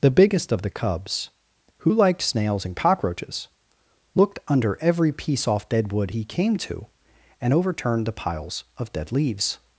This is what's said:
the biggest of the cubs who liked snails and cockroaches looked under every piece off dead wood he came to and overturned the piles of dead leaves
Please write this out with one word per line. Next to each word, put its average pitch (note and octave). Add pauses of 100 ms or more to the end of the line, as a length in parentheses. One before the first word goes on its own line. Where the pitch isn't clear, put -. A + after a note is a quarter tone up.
the C3+
biggest F#3+
of G2+
the G#2
cubs - (500)
who F#3
liked F#3+
snails G#2
and F#2
cockroaches - (680)
looked G3
under A#2+
every E3
piece -
off G#2+
dead A2
wood G2+
he A2
came G3+
to - (540)
and B2
overturned B2
the A2
piles D#2 (140)
of -
dead D#2
leaves A#2+ (200)